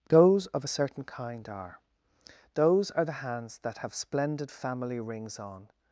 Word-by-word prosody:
Those 180 +5 +9
of - - -4
a - - -6
certain 140 -1 -2
kind 120 -5 -10
are. 95 -3 -11 0.7
Those 180 +6 +5
are 165 0 +2
the 155 -4 -7
hands 120 -2 -7
that 115 -2 -7
have - - -8
splendid 145 0 -3
family 125 -3 -5
rings 110 -1 -8
on." 100 -1 -13
125 Hz, 160 wpm, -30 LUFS, 115-150 Hz, 0.7 s, Those